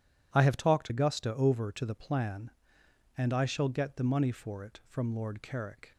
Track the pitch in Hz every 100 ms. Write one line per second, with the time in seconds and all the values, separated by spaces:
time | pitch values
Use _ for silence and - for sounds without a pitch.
0 | _ _ _ 139 139 123 160 156 - 120
1 | 147 - 117 113 135 120 107 - 113 107
2 | - 139 110 98 117 _ _ _ _ _
3 | _ - 123 123 131 - 139 127 139 -
4 | 127 139 135 117 110 101 104 - _ -
5 | 120 113 110 104 - 131 101 104 -